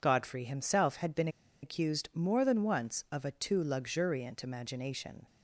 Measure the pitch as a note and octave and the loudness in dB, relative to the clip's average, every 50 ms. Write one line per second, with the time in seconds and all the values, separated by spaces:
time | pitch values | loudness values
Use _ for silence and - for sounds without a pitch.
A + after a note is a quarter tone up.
0 | - D3 C3 B2+ - - - B2+ B2 A#2 C#3 C#3 - - - G3+ F3+ C#3+ - - | 6 6 4 4 2 -2 -8 -8 -6 -4 -6 -6 -2 2 4 4 4 4 2 0
1 | - E3 D3+ - D#3+ D#3+ - _ _ _ _ _ - - - - E3 D#3 D3+ D3 | -4 0 0 0 0 0 -2 _ _ _ _ _ -14 -8 -2 0 0 0 0 -2
2 | - - _ E3 E3+ F#3 G#3+ B3+ C4+ C4 B3+ A3 G#3 A3 G3 C3+ A#2 A#2 - - | -4 -6 _ -2 0 2 4 4 4 4 4 4 4 2 2 0 0 -2 -6 -8
3 | - _ - C#3+ C3+ C#3+ - _ - - G3+ F#3+ E3 D3 C3+ C3 B2+ A2+ - D#3+ | -6 _ -6 -4 -4 -6 -6 _ -2 2 2 2 2 2 0 -2 -2 -2 0 0
4 | F3+ F3+ D#3+ C3 A#2+ B2 A2+ - - B2+ B2+ A#2+ B2 - C3+ B2 B2+ C#3 C3 - | 2 2 0 -2 -2 -6 -8 -8 -8 -6 -6 -6 -6 -6 -6 -4 -4 -4 -6 -6
5 | - - - - - - _ _ | -8 -10 -12 -14 -18 -20 _ _